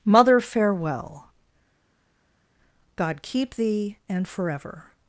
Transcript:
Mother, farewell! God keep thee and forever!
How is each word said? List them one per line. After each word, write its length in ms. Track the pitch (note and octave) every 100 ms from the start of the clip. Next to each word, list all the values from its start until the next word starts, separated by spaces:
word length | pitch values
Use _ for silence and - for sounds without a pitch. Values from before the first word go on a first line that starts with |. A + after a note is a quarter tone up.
Mother, 340 | G#3+ A3 B3 B3
farewell! 880 | A#3+ A#3 G#3 F#3+ D#3+ C3 - D3 - _ _ _ _ _ _ _ _ _ _ _ _ _ _ _ _ -
God 240 | E3 D#3
keep 380 | - B3+ C4
thee 420 | - A3+ G#3 G#3 G#3 -
and 200 | F#3 F#3
forever! 680 | - F3 C#3+ - D#3+ - _